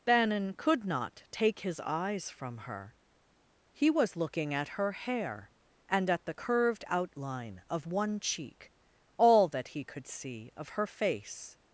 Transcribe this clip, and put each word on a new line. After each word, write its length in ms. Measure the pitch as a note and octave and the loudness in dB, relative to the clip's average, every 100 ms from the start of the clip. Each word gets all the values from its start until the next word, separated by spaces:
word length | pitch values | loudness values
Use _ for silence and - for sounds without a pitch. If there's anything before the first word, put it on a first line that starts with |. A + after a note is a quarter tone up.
Bannon 480 | - A#3+ A3 G#3 F#3+ | 6 6 6 2 -2
could 300 | F#3 - D4+ | 0 2 2
not 380 | G3+ D3 G#2 - - | 2 -2 -2 -8 -14
take 280 | - A3 - | 2 2 2
his 200 | G3 D#3+ | -6 -4
eyes 500 | - D#3 F#3+ G3+ - | -4 -2 -2 -4 -8
from 300 | - B2+ A#2 | -8 -8 -8
her 360 | G#2 G2+ G2 _ _ _ _ _ _ _ _ | -10 -10 -10 _ _ _ _ _ _ _ _
he 160 | - D4 | 0 2
was 260 | D#4 A3+ | 4 2
looking 380 | E3+ D#3+ E3+ D3 | 0 -2 -2 -2
at 160 | C#3+ D3 | -2 -2
her 220 | - G3+ | -2 -2
hair, 600 | G3 - B3 E3 G#2 G2+ _ _ _ - | -2 -4 -2 -4 -6 -12 _ _ _ -2
and 220 | F#3+ F#3 | 0 2
at 160 | E3+ | 0
the 80 | - | -2
curved 520 | G#3 - A#3+ A#3+ A3 - | -8 0 2 2 0 -4
outline 760 | F3+ F3+ C#3+ C#3 B2+ A#2 F#2 - | -2 -2 -6 -8 -6 -8 -14 -6
of 160 | E3 | -6
one 340 | E3 F#3 G#3+ G#3 | -2 -2 -2 -2
cheek, 520 | - - C#3 - - _ _ _ _ - | -4 -6 -8 -14 -20 _ _ _ _ 6
all 300 | A#3 A3 F3 | 8 10 6
that 220 | C3+ - | 2 -4
he 140 | D3+ | -8
could 240 | C3 C#3+ - | -8 -10 -12
see 440 | - C3+ A#2 A2 | -12 -10 -10 -12
of 140 | - D3+ | -12 -8
her 180 | - G#3 | -4 -4
face. 720 | - G#3 A2+ - - - - _ | -2 -2 -2 -6 -16 -16 -20 _